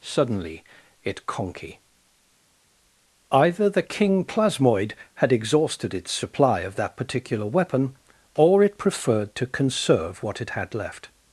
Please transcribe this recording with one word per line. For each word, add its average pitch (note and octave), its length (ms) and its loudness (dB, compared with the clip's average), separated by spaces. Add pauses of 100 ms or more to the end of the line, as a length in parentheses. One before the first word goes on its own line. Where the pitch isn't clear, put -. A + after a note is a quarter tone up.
Suddenly G2 600 -2 (400)
it - 240 -8
conky. - 520 -8 (1500)
Either F3 400 4
the F#3+ 140 0
king F#3+ 420 0
plasmoid B2+ 720 0 (200)
had C3 180 2
exhausted A#2 600 0
its F2+ 200 -8
supply A2 480 0
of G2 160 -8
that G#2 180 -4
particular A#2 500 -6
weapon C3+ 520 -2 (380)
or F#3 280 6
it G3+ 140 2
preferred G#2+ 580 0
to B2+ 120 -4
conserve A2+ 760 0
what G#2 180 -6
it G#2+ 100 -8
had G2 220 -6
left. G2+ 360 -10 (240)